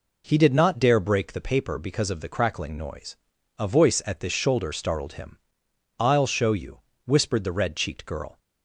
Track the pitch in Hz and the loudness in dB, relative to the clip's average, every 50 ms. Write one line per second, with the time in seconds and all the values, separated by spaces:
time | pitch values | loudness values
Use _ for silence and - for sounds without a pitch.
0 | _ _ _ _ _ - 151 156 160 143 127 147 165 190 175 120 127 123 117 110 | _ _ _ _ _ 0 2 4 4 6 6 4 4 4 2 4 4 6 6 4
1 | 87 101 104 98 95 - - 90 - - 131 135 - - 78 67 80 92 - - | 4 2 2 2 0 -2 -8 -8 -4 0 -2 0 0 -2 -6 -6 -6 -6 -4 -4
2 | 107 95 95 78 78 78 - - 120 110 - - 80 73 78 78 80 71 - - | -4 -4 -4 -6 -8 -8 -2 0 0 0 0 -4 -8 -8 -8 -8 -8 -10 -10 -12
3 | - - - _ _ _ _ _ _ _ _ - 110 95 104 151 170 123 - - | -16 -18 -18 _ _ _ _ _ _ _ _ -6 -6 0 4 4 4 4 4 0
4 | - 107 95 _ - 90 - - - 139 131 117 95 78 73 - - 92 82 78 | -4 -6 -8 _ -6 -6 -4 -2 0 0 0 0 -2 -6 -8 -6 -4 -2 -2 -2
5 | 71 73 - - - 78 - _ _ _ _ _ _ _ _ _ _ _ _ - | -4 -8 -10 -14 -14 -14 -16 _ _ _ _ _ _ _ _ _ _ _ _ -2
6 | 113 127 143 147 139 123 - - 123 110 110 92 69 62 - _ _ _ _ _ | 2 2 4 2 2 0 0 0 0 0 0 -2 -4 -10 -16 _ _ _ _ _
7 | _ 120 135 151 - - 127 110 92 95 85 98 98 85 78 - - - 69 - | _ 0 2 2 2 2 -2 -2 -2 -2 -2 -2 -2 -2 -2 -6 -6 -6 -8 -12
8 | - - 85 78 73 - - _ _ _ _ _ | -10 -8 -8 -8 -8 -10 -14 _ _ _ _ _